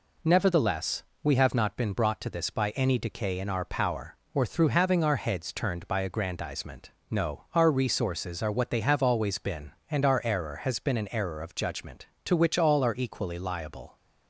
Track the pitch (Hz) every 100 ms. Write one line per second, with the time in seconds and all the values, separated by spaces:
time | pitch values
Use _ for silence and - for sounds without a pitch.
0 | _ _ 160 180 185 160 107 80 - -
1 | _ _ 147 131 131 127 107 - 110 98
2 | 110 110 110 87 - - 104 123 131 123
3 | 110 - 101 92 101 95 87 - 98 76
4 | 73 - _ 139 120 - 160 123 180 180
5 | 156 135 - 92 - - 104 87 - 98
6 | 95 110 95 87 78 71 78 67 - _
7 | _ 107 82 73 _ 170 165 135 131 -
8 | 110 82 92 85 107 107 123 117 110 143
9 | 127 117 104 - - 80 73 _ _ 147
10 | 139 131 120 98 78 73 135 120 - 120
11 | 104 113 95 78 80 - 95 - 78 -
12 | - _ - 170 165 - 160 147 127 113
13 | 123 - 92 87 92 90 78 76 - _
14 | _ _